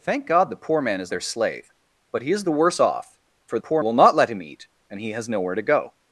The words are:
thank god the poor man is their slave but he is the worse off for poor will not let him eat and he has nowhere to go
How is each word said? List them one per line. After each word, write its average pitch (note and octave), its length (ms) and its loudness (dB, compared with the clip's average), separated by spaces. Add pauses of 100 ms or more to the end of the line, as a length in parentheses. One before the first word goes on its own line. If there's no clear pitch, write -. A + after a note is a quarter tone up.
thank C4+ 240 -4
god F3 240 4
the - 60 -8
poor D#3 260 -2
man G#2+ 180 -2
is F2+ 120 -8
their F2+ 100 -4
slave F2 520 -4 (400)
but A2+ 100 -4
he C#3+ 100 -4
is G#3 120 -2
the F3 80 0
worse D#3 280 0
off D#2+ 380 0 (300)
for A#2 100 -4
poor D#3 260 -2
will A2+ 120 -2
not E3 220 8
let B2+ 160 4
him G2 100 -8
eat D2 260 -18 (220)
and G2+ 100 -16
he G#2+ 120 -8
has A2+ 180 -10
nowhere F#2 260 -4
to G#2+ 80 -4
go C#3 300 0 (180)